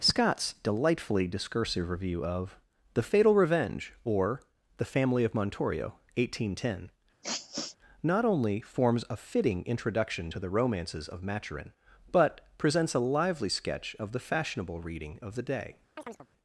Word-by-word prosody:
Scott's - - +5
delightfully 110 - +2
discursive 100 -1 -2
review 90 -1 -3
of 90 +2 -4 0.4
The 120 - +3
Fatal 210 - +7
Revenge 170 -5 +3
or 100 -5 +1 0.4
The - - -1
Family 130 -3 +3
of 115 - +1
Montorio 100 -4 -2 0.2
(eighteen 115 -5 0
ten), - - -4 1.1
not 195 +9 +4
only 115 - +2
forms 120 -2 +2
a 120 - -4
fitting 105 - 0
introduction 110 -7 -1
to 80 - -7
the 95 -2 -6
romances 95 - 0
of 90 - -12
Maturin, 100 +2 -6 0.4
but - - +5 0.2
presents 160 0 +3
a 125 -2 +3
lively 150 - +1
sketch - - -2
of 105 -2 -6
the 125 - -3
fashionable 105 - -3
reading 80 -3 -10
of - - -11
the - - -3
day. - - -5
110 Hz, 140 wpm, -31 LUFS, 95-135 Hz, 1.1 s, Fatal